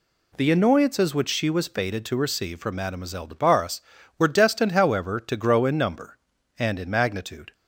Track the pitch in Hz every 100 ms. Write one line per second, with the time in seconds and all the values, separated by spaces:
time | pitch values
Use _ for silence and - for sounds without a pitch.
0 | _ _ _ - 139 170 214 277 285 -
1 | 180 143 135 - 156 165 165 - 95 110
2 | 113 127 143 - 90 85 113 95 95 92
3 | 90 90 82 82 156 139 85 - _ -
4 | - _ 160 147 220 - 214 180 180 101
5 | 87 110 - 117 117 117 131 151 117 80
6 | - _ _ _ _ - 117 95 87 107
7 | 120 104 - 76 - _